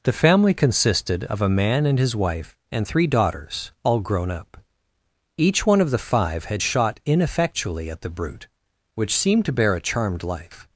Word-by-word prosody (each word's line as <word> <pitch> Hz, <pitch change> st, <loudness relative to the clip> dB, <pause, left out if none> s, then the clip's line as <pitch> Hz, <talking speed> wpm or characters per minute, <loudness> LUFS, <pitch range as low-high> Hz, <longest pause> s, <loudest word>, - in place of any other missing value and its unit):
The 130 Hz, -, +2 dB
family 185 Hz, +7 st, +5 dB
consisted 105 Hz, -, +1 dB
of 105 Hz, 0 st, -4 dB
a 100 Hz, -, +2 dB
man 105 Hz, +9 st, +1 dB
and 140 Hz, -2 st, +2 dB
his 130 Hz, -2 st, +1 dB
wife 85 Hz, -6 st, -4 dB, 0.2 s
and 105 Hz, -3 st, -3 dB
three 165 Hz, -, +1 dB
daughters, 125 Hz, -9 st, -2 dB
all 120 Hz, -1 st, +2 dB
grown 95 Hz, -3 st, -3 dB
up. 85 Hz, -2 st, -11 dB, 0.8 s
Each 180 Hz, +5 st, +2 dB
one 205 Hz, -2 st, +5 dB
of 165 Hz, -7 st, +1 dB
the 120 Hz, -, +1 dB
five 85 Hz, -10 st, -2 dB
had 105 Hz, -3 st, -3 dB
shot 115 Hz, 0 st, 0 dB
ineffectually 150 Hz, -, -1 dB
at 80 Hz, -, -12 dB
the -, -, -7 dB
brute, 85 Hz, -4 st, -10 dB, 0.5 s
which 110 Hz, -1 st, -1 dB
seemed 210 Hz, +2 st, +3 dB
to 150 Hz, -, -1 dB
bear 110 Hz, -5 st, +2 dB
a 85 Hz, -, -5 dB
charmed 100 Hz, -8 st, -3 dB
life. 85 Hz, -1 st, -9 dB
110 Hz, 185 wpm, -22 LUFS, 90-145 Hz, 0.8 s, family